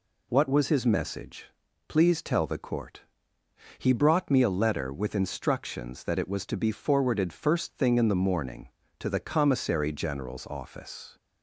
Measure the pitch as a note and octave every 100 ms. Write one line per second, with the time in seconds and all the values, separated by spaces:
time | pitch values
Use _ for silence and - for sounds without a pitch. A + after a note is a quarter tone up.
0 | _ _ _ B2 D3+ C#3+ C3+ C#3 A#2 G2
1 | D#2+ - C2 - - _ _ _ _ D3+
2 | E3+ E3 - A2+ D#2 D2+ - C#2+ B1+ -
3 | _ _ _ _ _ _ - - C3 A#2
4 | D3 F3 - C3+ A2+ F#2 A2+ F#2+ C2 C#2+
5 | G#2 G#2 F#2+ - - C3 - - A#1+ C2
6 | - E2+ E2+ G2 - G2+ A2 G#2+ - C#3
7 | B2+ G2+ F#2 - C#3 E3+ - _ B2+ A#2+
8 | A2+ F#2 F#2+ F2 C2+ A#1 A#1 _ _ _
9 | - G2 - D#3+ D3 B2+ - E2 D2+ D2
10 | D#2 C#2 B1+ B1+ - C#2+ - - - -
11 | - - _ _